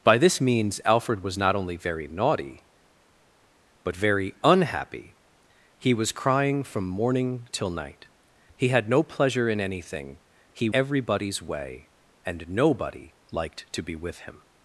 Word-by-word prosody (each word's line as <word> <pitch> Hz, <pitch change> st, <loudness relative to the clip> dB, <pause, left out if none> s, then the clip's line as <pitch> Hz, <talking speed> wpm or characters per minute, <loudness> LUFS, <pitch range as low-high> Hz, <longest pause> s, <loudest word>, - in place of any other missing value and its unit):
By 110 Hz, -, +9 dB
this 180 Hz, +3 st, +5 dB
means 115 Hz, -6 st, +2 dB
Alfred 115 Hz, -1 st, +3 dB
was 95 Hz, 0 st, -5 dB
not 95 Hz, 0 st, +3 dB
only 90 Hz, -3 st, -4 dB
very 80 Hz, -3 st, -5 dB
naughty, 70 Hz, 0 st, -1 dB, 1.2 s
but -, -, -4 dB
very 100 Hz, 0 st, +1 dB
unhappy. 180 Hz, +1 st, +3 dB, 0.6 s
He 125 Hz, -, +3 dB
was 110 Hz, -2 st, 0 dB
crying 140 Hz, +1 st, +1 dB
from 105 Hz, -6 st, -5 dB
morning 125 Hz, +4 st, -1 dB
till 100 Hz, -3 st, -2 dB
night. 80 Hz, -5 st, -10 dB, 0.5 s
He 130 Hz, -, +1 dB
had 120 Hz, -4 st, +3 dB
no 155 Hz, +6 st, +5 dB
pleasure 130 Hz, -6 st, +1 dB
in 110 Hz, -2 st, 0 dB
anything; 90 Hz, -8 st, -7 dB, 0.3 s
he 115 Hz, -, -1 dB
everybody's 115 Hz, -8 st, 0 dB
way, 65 Hz, -1 st, -9 dB, 0.4 s
and 85 Hz, -2 st, -7 dB
nobody 90 Hz, -, 0 dB, 0.2 s
liked -, -, -7 dB
to -, -, -4 dB
be 85 Hz, -, -8 dB
with 85 Hz, +1 st, -10 dB
him. -, -, -17 dB
105 Hz, 145 wpm, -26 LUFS, 90-125 Hz, 1.2 s, By